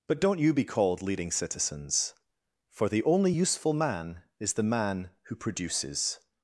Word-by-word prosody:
But 155 - 0
don't 195 0 +3
you 155 +1 +5
be 135 -3 +2
called 90 -5 +1
leading 95 -3 -4
citizens, 75 -3 0 0.6
for 105 - -1
the 105 +1 +1
only 185 +3 +4
useful 170 -3 +2
man 85 - -3 0.2
is 100 -2 0
the 110 - -1
man 100 -5 -1
who - - -10
produces. 75 -5 -2
105 Hz, 160 wpm, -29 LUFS, -, 0.6 s, you